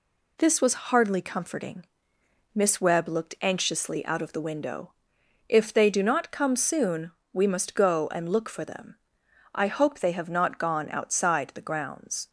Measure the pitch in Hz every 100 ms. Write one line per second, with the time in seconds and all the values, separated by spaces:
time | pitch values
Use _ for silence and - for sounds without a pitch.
0 | _ _ _ - 320 - 254 - - 247
1 | 214 190 - 190 175 - - 180 - _
2 | _ _ _ _ _ 214 208 - 185 170
3 | 165 165 165 - 196 185 - 165 - 156
4 | - 165 156 160 156 151 139 - - _
5 | _ _ _ _ _ 226 214 233 208 196
6 | 196 302 - - 277 254 - 320 208 160
7 | 165 _ _ 180 202 185 - - 190 165
8 | 151 - 170 214 220 - - - - -
9 | _ _ _ _ _ - 202 - 285 294
10 | 180 175 165 175 180 - 165 156 151 135
11 | - - 180 160 131 - - 156 135 71
12 | - - -